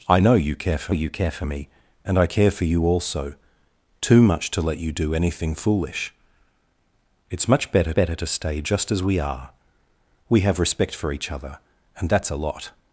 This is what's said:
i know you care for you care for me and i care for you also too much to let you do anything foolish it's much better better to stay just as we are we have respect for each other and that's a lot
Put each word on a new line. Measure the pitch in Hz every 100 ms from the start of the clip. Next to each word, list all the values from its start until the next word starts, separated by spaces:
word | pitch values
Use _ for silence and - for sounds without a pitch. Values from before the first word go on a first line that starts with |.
| -
i | 92
know | 104
you | 120 73
care | 71 95 78
for | -
you | 85 80
care | - 87
for | -
me | 73 71 71 _ _ _
and | - 92
i | 87
care | - 104
for | -
you | 85 85 85
also | 87 - 80 71 - _ _ _ _ _ _
too | - 120
much | 113 80 -
to | -
let | 80 78
you | 82
do | 76 78
anything | 80 87 - 80
foolish | 78 110 104 71 - - _ _ _ _ _ _ _ _ _ _ _ _
it's | - -
much | 139 -
better | 95 82
better | 80 85 82
to | 82
stay | - 80 76
just | 73 104 -
as | 98
we | 92 92
are | 71 65 64 _ _ _ _ _ _ _ _
we | 117
have | 98 87
respect | 85 - 95 -
for | 78
each | 71 -
other | 71 69 67 _ _ _ -
and | 85
that's | 101 -
a | 73
lot | 76 - - _ _